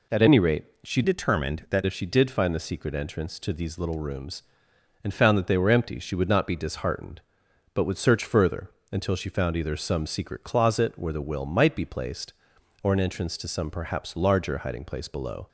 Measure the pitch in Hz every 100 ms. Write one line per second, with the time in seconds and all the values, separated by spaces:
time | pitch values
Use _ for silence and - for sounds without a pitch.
0 | _ 110 110 123 85 78 - _ - -
1 | 120 180 - 95 69 82 - 98 92 -
2 | 90 127 131 - 90 82 - 80 78 71
3 | 76 - 78 - - 80 82 80 85 80
4 | 76 67 71 - _ _ _ _ _ _
5 | 101 - 117 104 90 92 92 120 - 60
6 | - 90 90 101 - 82 78 - 95 -
7 | 50 78 _ _ _ _ _ - 85 98
8 | - 117 - 113 90 - - _ _ 101
9 | - 92 92 - 87 82 76 76 - 87
10 | 78 - 85 - - 123 113 110 113 -
11 | 82 76 73 71 67 90 123 - 78 -
12 | 64 65 - _ _ _ _ _ 101 98
13 | 92 - 85 - - - 80 87 82 76
14 | - 82 95 98 80 69 65 60 - 65
15 | - 73 62 50 -